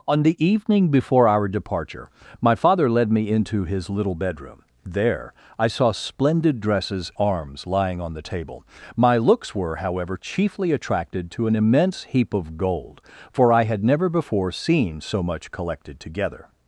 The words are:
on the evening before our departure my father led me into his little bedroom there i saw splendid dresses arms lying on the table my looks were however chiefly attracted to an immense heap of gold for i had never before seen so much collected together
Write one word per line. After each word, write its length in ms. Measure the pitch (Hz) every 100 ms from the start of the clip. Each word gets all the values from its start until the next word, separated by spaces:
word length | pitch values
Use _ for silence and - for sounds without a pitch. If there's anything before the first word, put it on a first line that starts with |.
| -
on 160 | 151
the 200 | 151 175
evening 460 | 165 214 - 208 175
before 380 | 139 - 127 117
our 200 | 104 101
departure 600 | 101 - 92 78 - - _ - -
my 140 | 117
father 340 | 117 170 190 135
led 220 | 117 113
me 180 | 110 107
into 360 | 110 104 107
his 240 | 85 95 90
little 260 | 98 101
bedroom 480 | 82 92 73 65 - _ _
there 500 | 95 92 117 98 - _ - -
i 80 | 113
saw 240 | - 123
splendid 680 | 104 - - 139 165 160 127
dresses 520 | 101 101 - 95 85 -
arms 480 | 101 90 73 69
lying 360 | 92 95 95 90
on 120 | 85
the 80 | 78
table 440 | - 92 73 62 _ - - -
my 200 | 123 120
looks 380 | 117 240 -
were 220 | 104 85 80
however 400 | 92 90 87 92
chiefly 560 | - - 202 - 185
attracted 580 | 143 - 95 85 95 85
to 160 | - 113
an 80 |
immense 480 | 110 110 131 185 -
heap 280 | - 131 117
of 240 | 101 80 80
gold 440 | 92 85 73 - - - -
for 220 | - 120
i 100 | 117
had 220 | 110 107
never 240 | 110 147 180
before 420 | 165 - 104 92
seen 480 | - - 165 95 78
so 240 | - 104
much 300 | 87 80 -
collected 480 | - 85 78 - 71
together 480 | - 82 95 - - _